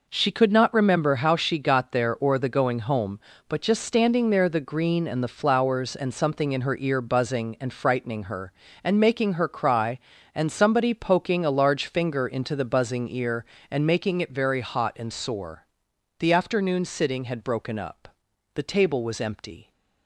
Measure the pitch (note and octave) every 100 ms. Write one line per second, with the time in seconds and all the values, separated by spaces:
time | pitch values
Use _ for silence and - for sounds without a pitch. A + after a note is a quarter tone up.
0 | _ - - - A3+ A3 A#3 A3+ G#3 F3
1 | D3 C3 D#3 E3 - E3 C#3+ C3 B2+ B2
2 | A#2 A2+ C#3 C3+ C3 C#3 B2+ A#2+ G#2+ C3+
3 | G2+ G2+ - - _ D3+ - A3 - A#3
4 | A#3 A#3+ A3+ G3 F3+ D#3 C3 D3+ E3 E3+
5 | D#3+ B2+ B2 - D3 C3 C3 C3 C3 -
6 | C3 - D#3 D3+ D3 C3+ B2+ B2+ C3+ C3+
7 | A#2 B2 A#2+ B2+ A2+ A2 B2+ - C#3 B2+
8 | - A2 F#2+ F#2+ F#2+ _ - - F3 G#3
9 | G#3+ A3+ G#3 E3+ E3 - D3 A#2+ A2 C3
10 | _ - _ - D#3 - G#3 A3+ A#3+ A3+
11 | - F#3 - F3+ D#3+ C#3 C#3 C#3+ - F3
12 | E3+ C#3+ B2 C3 B2+ C#3+ B2 C3 A#2 B2
13 | A#2+ B2 A#2+ A#2 - - _ C#3+ D3+ F3
14 | G3+ F3+ E3+ C3+ C3+ C3 A2+ B2+ A2+ -
15 | A2+ - - G#2+ F2 D#2+ _ _ _ _
16 | _ _ E3 E3+ - A3 F#3+ F3+ F3+ -
17 | D3 C3 B2 A#2+ A#2 A2+ - G#2+ E2+ -
18 | - _ _ _ _ - C#3+ G3+ F#3 C3+
19 | A#2 A2 A2+ G2+ - F2 _ _ _ _